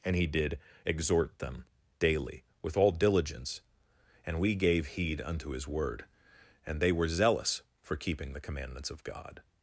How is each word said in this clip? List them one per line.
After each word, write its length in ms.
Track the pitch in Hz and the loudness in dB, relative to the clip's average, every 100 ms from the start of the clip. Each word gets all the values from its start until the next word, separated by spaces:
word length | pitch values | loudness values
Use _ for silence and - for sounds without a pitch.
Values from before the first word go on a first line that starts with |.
And 120 | 92 | 0
he 120 | 90 85 | 0 2
did 320 | 76 76 - - - | 0 -2 -4 -10 -6
exhort 540 | - 80 78 82 76 _ | -4 -2 2 2 2 _
them 260 | 62 62 - _ _ _ | -10 -10 -14 _ _ _
daily, 440 | 82 78 60 - _ _ | 2 2 -2 -10 _ _
with 160 | - 98 | -2 4
all 140 | 101 | 4
diligence; 720 | 82 104 95 78 67 62 - _ _ _ _ _ _ | 6 4 4 2 -8 -10 -12 _ _ _ _ _ _
and 140 | - 80 | -6 0
we 160 | 104 | 0
gave 320 | 101 90 85 76 | 4 4 4 0
heed 340 | - 85 76 | -4 -4 -4
unto 300 | 76 82 76 | -4 -6 -6
his 160 | 64 69 | -8 -4
word, 380 | 76 69 57 - _ _ - - _ | -4 -4 -6 -14 _ _ -20 -20 _
and 160 | - 78 | -8 0
they 100 | 90 | 2
were 180 | 85 82 | 4 2
zealous 520 | 80 113 80 - - _ _ | 4 4 4 0 -6 _ _
for 160 | - 92 | -6 -4
keeping 360 | - 76 69 | -2 -4 -6
the 80 | 69 | -10
commandments 500 | - 71 67 64 67 | -8 -8 -8 -10 -10
of 120 | 73 | -10
God. 380 | - - - - _ _ | -10 -10 -12 -18 _ _